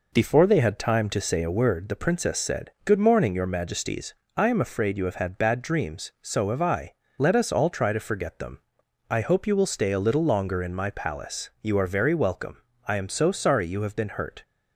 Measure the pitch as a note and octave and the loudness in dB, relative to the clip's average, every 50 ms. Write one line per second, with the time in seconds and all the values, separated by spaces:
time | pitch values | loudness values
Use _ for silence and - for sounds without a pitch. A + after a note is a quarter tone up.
0 | _ _ _ A#2 A2 - - D3 F3 G3 G#3+ E3 A#2+ G#2+ G2+ - - - A2+ A2+ | _ _ _ 2 2 6 6 6 6 8 6 4 4 2 0 0 -2 0 2 2
1 | G#2+ G2+ - G#2 - - - E2 E2 E2 F2+ G#2+ B2+ B2 F#2 E2 F#2 G2+ G2+ - | 0 0 -2 -4 -2 -2 -2 0 0 0 0 2 2 2 0 0 -4 -8 -8 -2
2 | - E3+ F3 - - D#2+ D2+ - - - C#2 - - - _ _ _ - G#3 G3 | -2 -2 -2 0 -2 -4 -2 -2 -4 -4 -4 -6 -6 -12 _ _ _ 2 2 4
3 | G#3 A3 A#3 A3 D#3+ G2+ F2+ F#2 F#2 F#2 F2+ F2 F2 - F#2 - - - - - | 6 4 6 6 4 2 0 0 -2 -2 -2 -4 -4 -4 -6 -6 -4 -4 -6 -6
4 | - - - _ _ _ _ - G3 A#3 B3 G3+ B2+ - - - A2 G2+ G2 G2+ | -8 -14 -16 _ _ _ _ 0 0 2 2 0 -2 -2 -2 -2 0 0 0 0
5 | F#2 F#2 - - F#2 F2+ F#2+ _ A2 A2 A#2+ B2 A#2+ - D#3+ D#3+ G#2 D#2 D#2 D#2+ | -2 -4 -2 -2 -4 -6 -2 _ 0 0 0 0 -2 -2 -2 -2 -2 -4 -6 -10
6 | - - _ _ _ - - C3 G2+ G2+ A#2 C#3 F3 F3 C#3 D#2+ C2+ - _ _ | -14 -16 _ _ _ -4 -2 0 0 0 0 0 0 0 0 -2 -4 -12 _ _
7 | _ _ _ - C3 D#3+ F#3+ A#3+ A3+ - - F#2 C#3+ F3 - - B2 G#2 G#2+ A2 | _ _ _ 0 2 4 4 2 2 2 0 2 0 0 0 0 0 0 0 -2
8 | - - A2 F#2+ F2 D#2+ _ _ C2+ B1 C2 - _ _ _ _ _ _ _ _ | -4 -4 -4 -4 -4 -8 _ _ -10 -10 -10 -16 _ _ _ _ _ _ _ _
9 | _ _ A#2 A2+ G#2+ - F3 F#3+ - G#3 G#3 G3 G3 - - - A2 G2 G2 G2 | _ _ -2 -2 2 2 0 0 2 0 2 2 0 0 0 -2 0 0 0 2
10 | G2 A2 B2 D3+ E3 D#3 A2+ G2+ G2 F#2 F#2+ F2+ F2+ F2+ F2+ F#2 F#2+ G2+ - - | 2 2 2 2 2 2 2 0 0 -2 -2 -4 -4 -4 -4 -4 -4 -6 -6 -4
11 | - D#2+ D2+ - - - - - - - _ _ - G#2+ G2+ G2+ F#2+ F2+ G2 G2 | -6 -6 -6 -6 -10 -10 -12 -12 -12 -14 _ _ -4 0 2 2 2 0 0 0
12 | A2 D3 E3+ D#3+ B2 F#2 F2+ _ - - - - _ _ _ _ _ - G#2+ G2+ | 2 2 2 2 0 0 0 _ -8 -12 -12 -16 _ _ _ _ _ -4 -4 -4
13 | F#2+ F#2+ - - D3+ F3 G3 - - F3 C#3+ A2+ F2+ E2 F2+ G2+ G#2+ G#2 - - | -4 -6 -2 0 0 0 0 0 0 2 2 2 0 -2 -4 -4 -4 -4 -4 -4
14 | A2 G2+ - - E2+ - _ - - _ _ _ _ _ _ | -6 -4 -4 -6 -6 -6 _ -16 -20 _ _ _ _ _ _